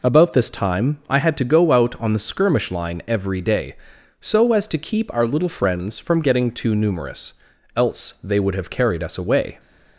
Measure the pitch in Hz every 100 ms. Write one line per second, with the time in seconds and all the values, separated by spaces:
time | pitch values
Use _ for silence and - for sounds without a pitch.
0 | 127 143 165 131 - - 98 90 127 147
1 | - 139 160 - 123 156 175 127 120 -
2 | 113 107 - - 196 127 - 90 85 85
3 | - 113 98 92 90 104 67 - - -
4 | _ _ - 214 240 220 - 147 - 214
5 | 220 120 117 147 180 - 95 90 92 -
6 | - 165 151 127 123 - 113 107 107 90
7 | 69 62 - - _ _ _ - 120 -
8 | - - 98 104 95 92 87 - 120 85
9 | 82 - 90 135 - - _ _ _